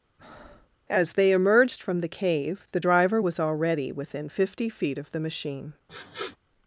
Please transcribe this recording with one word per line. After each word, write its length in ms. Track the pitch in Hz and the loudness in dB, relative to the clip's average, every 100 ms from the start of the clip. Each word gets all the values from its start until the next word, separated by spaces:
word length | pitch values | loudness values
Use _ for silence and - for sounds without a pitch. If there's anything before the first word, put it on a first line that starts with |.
| _ _ - - - - _ _ _ | _ _ -20 -20 -20 -20 _ _ _
As 220 | 190 170 | 0 2
they 200 | - 190 | 4 4
emerged 500 | 185 185 220 262 - | 4 6 6 4 0
from 180 | - 175 | -4 -4
the 80 | 170 | -4
cave, 580 | - 190 156 143 196 _ | -4 -2 0 -2 -8 _
the 80 | 175 | -2
driver 420 | 180 175 185 220 | 4 4 4 2
was 220 | 185 165 | 0 -2
already 540 | 156 156 165 156 135 | -2 0 0 0 -4
within 340 | - 139 143 147 | -8 -8 -8 -8
fifty 420 | - 190 - 226 | -2 -2 -2 -8
feet 300 | - 151 139 | -4 -4 -4
of 140 | 143 | -8
the 80 | 160 | -6
machine. 540 | 160 - 151 139 143 - _ - - - 381 - _ _ | -6 -6 -8 -8 -12 -18 _ -18 -16 -12 -12 -14 _ _